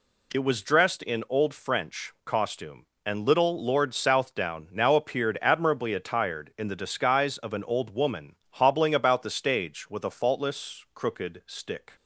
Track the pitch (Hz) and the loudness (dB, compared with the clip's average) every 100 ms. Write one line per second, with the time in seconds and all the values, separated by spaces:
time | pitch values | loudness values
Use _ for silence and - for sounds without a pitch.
0 | _ _ _ 135 135 120 - 151 180 - | _ _ _ -2 0 -2 4 4 4 0
1 | - 113 - 135 151 - - 120 82 - | -4 -4 0 2 2 -2 -2 -2 -2 -10
2 | - _ - 113 101 - 78 65 _ _ | -12 _ -2 0 0 -4 -14 -16 _ _
3 | 104 104 110 160 170 170 117 139 143 - | -4 -2 4 4 4 2 0 2 0 0
4 | 139 131 127 - 87 80 80 92 123 151 | 2 2 2 -4 -4 -6 -10 0 4 4
5 | 147 127 113 98 120 156 165 135 120 95 | 2 -2 -2 0 2 2 2 0 -2 -4
6 | - 117 101 80 76 - 107 92 95 - | -2 -2 -2 -4 -12 -8 -6 -6 -8 -2
7 | 127 135 143 - 110 104 104 123 113 107 | 2 2 0 -4 -8 -8 -2 -2 -2 -2
8 | 143 117 71 _ _ - 131 143 156 147 | -2 -2 -12 _ _ 2 4 4 2 4
9 | 127 127 107 - 139 120 85 73 - 104 | 4 2 0 -4 -2 -2 -2 -10 -10 -6
10 | 98 - 123 123 139 139 - - _ - | -6 -2 0 0 -4 -6 -14 -16 _ -6
11 | 120 - 90 85 - - - 85 - - | -6 -4 -10 -10 -16 -16 -10 -10 -10 -20